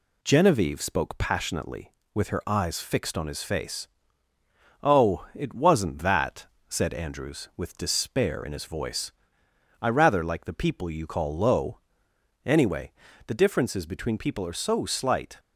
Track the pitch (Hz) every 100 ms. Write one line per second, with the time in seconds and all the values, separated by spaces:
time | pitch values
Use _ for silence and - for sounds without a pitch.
0 | _ _ - 143 196 127 78 71 - -
1 | 78 - - 92 - 80 - 55 - _
2 | _ 107 98 98 - 104 87 - - -
3 | - - 76 71 - 98 - - - _
4 | _ _ _ _ _ _ _ _ 143 143
5 | 110 87 - - 135 110 165 135 92 73
6 | 92 92 67 - - _ _ - 85 76
7 | 80 69 69 76 - - 87 - 87 -
8 | - 135 101 69 71 73 - 80 62 -
9 | - _ _ _ _ _ _ _ 117 123
10 | 160 98 82 82 - 87 170 - 87 78
11 | 78 90 73 78 113 92 67 - _ _
12 | _ _ _ _ - 160 113 73 65 _
13 | - - - 113 196 - 123 98 82 95
14 | 123 110 147 104 87 87 - 226 110 -
15 | 131 92 65 - _